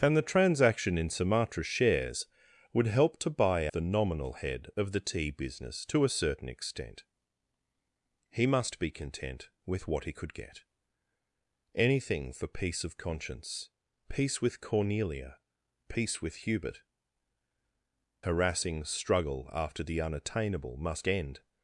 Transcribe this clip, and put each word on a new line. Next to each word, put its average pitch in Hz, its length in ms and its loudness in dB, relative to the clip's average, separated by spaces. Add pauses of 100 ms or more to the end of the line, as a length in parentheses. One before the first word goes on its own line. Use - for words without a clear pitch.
And 151 160 6
the 151 60 4
transaction 139 720 4
in 82 140 0
Sumatra 101 520 2
shares 67 640 2 (480)
would 117 140 4
help 131 320 4
to - 100 -2
buy 92 420 4
the 82 100 -2
nominal 87 500 0
head - 440 -6
of 98 160 -2
the 101 80 0
tea 78 300 -2
business 64 560 -8
to 151 180 2
a 131 40 4
certain 71 400 -2
extent. - 560 -12 (1300)
He 117 160 2
must 131 320 0
be 82 120 -2
content 67 600 -10 (160)
with 92 200 -2
what 76 180 -2
he 78 80 -6
could - 200 -10
get. - 300 -16 (1120)
Anything 101 580 2
for - 160 -6
peace - 360 -4
of 85 120 -8
conscience, - 720 -8 (400)
peace - 320 -2
with - 220 0
Cornelia, 101 760 -2 (500)
peace - 320 -2
with 80 140 -6
Hubert. - 460 -4 (1400)
Harassing 85 600 0
struggle 73 680 0
after 80 300 -4
the 80 180 -2
unattainable 80 800 -4
must 80 280 -4
end. 85 340 -2 (220)